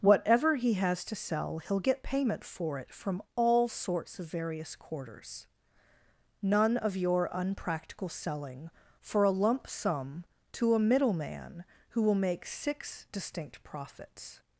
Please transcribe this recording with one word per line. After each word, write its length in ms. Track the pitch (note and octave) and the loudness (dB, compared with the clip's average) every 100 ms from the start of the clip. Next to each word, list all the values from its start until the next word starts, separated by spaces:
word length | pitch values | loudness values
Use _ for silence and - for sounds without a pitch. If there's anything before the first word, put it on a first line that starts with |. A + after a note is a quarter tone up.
Whatever 540 | G3 G3+ G#3+ A#3+ D#4 | 8 8 8 4 4
he 180 | C#4+ A#3+ | 2 2
has 320 | F#3+ F#3 F3+ | 2 2 0
to 100 | - | -4
sell 440 | G#3 - D3+ D3+ D#3+ | -8 -4 -4 -4 -6
he'll 200 | - G3 | -2 0
get 220 | F3 - | 0 0
payment 420 | - C#4 C4 D#3+ | -2 0 0 -2
for 360 | - - E3 C#3 | -8 -6 -4 -4
it 140 | B2 | -8
from 300 | - G3+ F#3 - - | -8 -6 -6 -6 0
all 320 | A#3 A#3+ A#3+ | 4 4 2
sorts 500 | - - E3+ - - | -2 -4 -4 -4 -12
of 80 | D#3+ | -6
various 480 | E3 E3 D#3+ D#3+ | -4 -4 -6 -10
quarters; 720 | - - D3+ B2 F2 - - - _ _ _ _ _ _ _ _ _ | -14 -10 -10 -10 -14 -16 -16 -18 _ _ _ _ _ _ _ _ _
none 360 | F#3+ G#3 A3 A#3+ | 2 4 4 2
of 180 | G#3+ F#3 | 0 0
your 320 | F3+ F3+ F3 | 2 2 2
unpractical 760 | F#3 F#3 G3 - D#3+ - - F3+ | -2 -4 -4 -4 -4 -6 -8 -8
selling 600 | - F3+ D3 C#3+ B2+ E3 _ _ _ | -6 -6 -4 -6 -10 -14 _ _ _
for 220 | - G#3 | -2 4
a 60 | G3+ | 4
lump 380 | F#3+ G#3 B3+ - | 4 2 2 -4
sum 560 | - G3+ D3 C3+ D3+ - _ _ | -4 -2 -2 -4 -10 -14 _ _
to 200 | - A#3 | 0 2
a 60 | A3+ | 4
middleman 840 | G#3+ C4 C4 F3 D3 C#3+ B2+ D#3+ - - _ | 4 4 4 0 -4 -8 -10 -14 -16 -20 _
who 140 | A#3 | 0
will 100 | G#3+ | 2
make 320 | G3 F#3+ F3 - | 2 2 -2 -6
six 600 | - - D4 - - - | -6 -4 -4 -10 -14 -10
distinct 540 | G3 - - D3 - | -10 -8 -8 -10 -14
profits. 760 | - D3 C#3 - - - - - _ | -12 -12 -12 -14 -16 -16 -18 -20 _